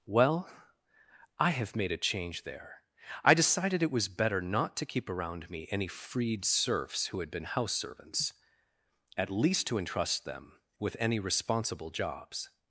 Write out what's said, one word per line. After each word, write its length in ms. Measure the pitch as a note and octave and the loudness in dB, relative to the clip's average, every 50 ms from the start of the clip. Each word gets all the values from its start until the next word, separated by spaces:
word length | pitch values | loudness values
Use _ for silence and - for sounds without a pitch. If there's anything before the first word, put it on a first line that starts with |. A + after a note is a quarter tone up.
| _ | _
"Well, 440 | - G2+ A2+ B2+ C#3 D#3+ F3 F3+ - - - - _ _ _ _ _ _ - - _ - - - _ _ - | 2 6 6 6 8 6 2 -2 -6 -16 -20 -20 _ _ _ _ _ _ -20 -20 _ -20 -20 -20 _ _ 2
I 100 | - F3 | 2 2
have 260 | D#3 B2+ A#2 G2+ - | 2 0 -4 -4 -2
made 160 | A2+ G2 F2 | -2 0 0
a 60 | E2+ | -2
change 460 | - - - - G2+ F2 E2+ E2 - - | -2 0 -2 -2 -2 -4 -6 -8 -8 -10
there. 400 | - C2+ - - - - - _ _ _ _ - - - - - | -10 -12 -10 -14 -16 -18 -20 _ _ _ _ -14 -12 -12 4 8
I 100 | C3+ D#3+ | 8 8
decided 480 | E3 D#3+ - - F#3 F3 F#3+ F#3 F3 | 8 8 4 4 2 2 0 2 2
it 100 | E3 D3+ | 2 2
was 160 | C3 A#2+ G2 | 2 0 0
better 340 | G2+ F#2 - A2 A2 G2+ F#2 | -2 0 0 0 2 2 0
not 360 | F2+ F2+ G2+ A2+ D#3 G3 - | -2 0 0 0 0 0 -2
to 80 | - D3+ | -6 -8
keep 240 | - - B2+ - - | -4 -4 -6 -4 -2
around 400 | F#2 F2+ F2 E2+ E2+ E2+ D#2 D#2 | -4 -4 -4 -4 -6 -8 -8 -8
me 180 | F2 D#2+ D#2+ - | -10 -10 -6 -4
any 160 | G#2 G2 G2 | -2 -2 -2
freed 580 | F2 - - - - - B2+ A#2+ A#2 A2 G#2 F#2+ | -4 -6 -12 -14 -6 -2 -2 0 0 -2 -2 0
serfs 640 | - - - - C3 A2+ E2 C2+ - - - - | 0 0 2 2 2 0 0 0 -4 -4 -6 -4
who 120 | - - F#2+ | -4 -4 -4
had 120 | E2+ D#2 | -4 -4
been 140 | - E2+ D#2+ | -6 -8 -6
house 280 | - - B2+ A#2+ G#2 - | -2 -2 -2 0 0 -2
servants; 600 | - - - - - - - - - - - - _ _ _ _ _ _ _ _ _ _ _ _ _ _ _ - | -4 -6 -8 -12 -16 -16 -6 -4 -4 -4 -4 -6 _ _ _ _ _ _ _ _ _ _ _ _ _ _ _ -2
at 140 | - F#2+ F#2+ | -2 -2 0
least 340 | G2 G2+ C3 F3 F#3 - - | 2 2 2 4 2 2 0
to 120 | - B2 G#2 | 0 -2 -2
entrust 440 | F2+ - - F#2+ E2+ - - - _ | -2 -2 -2 -2 0 0 -2 -4 _
them 360 | D2+ C#2 C2+ - - - _ _ _ _ _ | -8 -10 -10 -12 -16 -20 _ _ _ _ _
with 160 | G#2 F#2+ - - | -4 -4 -2 0
any 200 | A#2 A2+ A#2 G#2+ | 0 2 2 0
responsible 720 | F#2+ F#2+ - - - - A2+ A2+ A2 - - D#2+ D#2+ E2 | 0 0 -2 -2 0 0 0 0 0 -2 -4 -6 -8 -8
jobs." 600 | - - G2 E2 C#2+ C2 - _ - - - - _ _ _ _ | -4 -2 -2 -2 -4 -6 -12 _ -10 -10 -10 -12 _ _ _ _